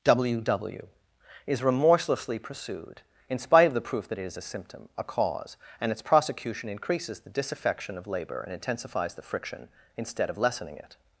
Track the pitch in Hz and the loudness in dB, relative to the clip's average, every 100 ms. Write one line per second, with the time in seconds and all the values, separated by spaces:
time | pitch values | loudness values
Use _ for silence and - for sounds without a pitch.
0 | - 123 123 117 113 101 101 92 85 _ | 6 4 4 0 0 0 -2 -10 -16 _
1 | _ _ _ - - - 131 127 156 170 | _ _ _ -14 -4 0 2 4 6 6
2 | - 127 - 113 - 139 - 90 - - | 4 -2 -2 -6 -8 -12 -8 -8 -10 -18
3 | _ _ _ 127 - 165 170 120 - 117 | _ _ _ -8 6 8 8 4 -2 -6
4 | - 98 92 92 - 101 90 - - - | -4 -6 -6 -8 -8 -10 -10 -18 -12 -8
5 | - - 98 73 - - - - 117 110 | -4 0 0 0 -10 -18 -20 -6 -4 -4
6 | - 156 - - 120 104 110 101 - 175 | 6 6 6 -6 -6 -8 -8 -8 -2 -2
7 | 143 104 - 135 135 - 110 92 - 92 | -2 -10 -6 -4 -4 -2 -2 -2 -6 -10
8 | 98 92 80 64 69 90 - 120 - 101 | -6 -6 -4 -8 -6 -6 -4 -6 -4 -4
9 | 87 - - - - - 62 _ _ - | -4 -6 -6 -6 -6 -12 -14 _ _ -10
10 | 113 - 87 92 120 120 80 73 - - | -8 -2 -2 0 0 0 -10 -12 -16 -20
11 | _ _ | _ _